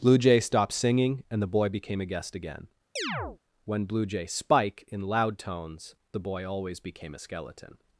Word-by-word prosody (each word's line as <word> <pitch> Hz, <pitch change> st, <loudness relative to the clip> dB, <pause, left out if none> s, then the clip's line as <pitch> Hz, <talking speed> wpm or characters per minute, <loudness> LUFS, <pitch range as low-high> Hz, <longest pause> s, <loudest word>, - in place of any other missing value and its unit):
Blue 125 Hz, +1 st, +9 dB
Jay 125 Hz, -1 st, +8 dB
stopped 105 Hz, -2 st, +2 dB
singing 130 Hz, +2 st, +3 dB
and 110 Hz, -3 st, -1 dB
the -, -, -1 dB
boy 105 Hz, +2 st, +2 dB
became 100 Hz, -1 st, -4 dB
a 95 Hz, -, -5 dB
guest 90 Hz, -3 st, -6 dB
again. -, -, -10 dB, 1.0 s
When 105 Hz, -1 st, -1 dB
Blue 110 Hz, +2 st, -1 dB
Jay 100 Hz, -3 st, -4 dB
spike 100 Hz, +3 st, +2 dB
in 100 Hz, -, -8 dB
loud 110 Hz, +1 st, +1 dB
tones, 85 Hz, -5 st, -10 dB, 0.2 s
the -, -, -4 dB
boy 95 Hz, -1 st, -6 dB
always 95 Hz, -2 st, -5 dB
became 85 Hz, -5 st, -12 dB
a -, -, -14 dB
skeleton. -, -, -12 dB
100 Hz, 180 wpm, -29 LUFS, 95-110 Hz, 1.0 s, Blue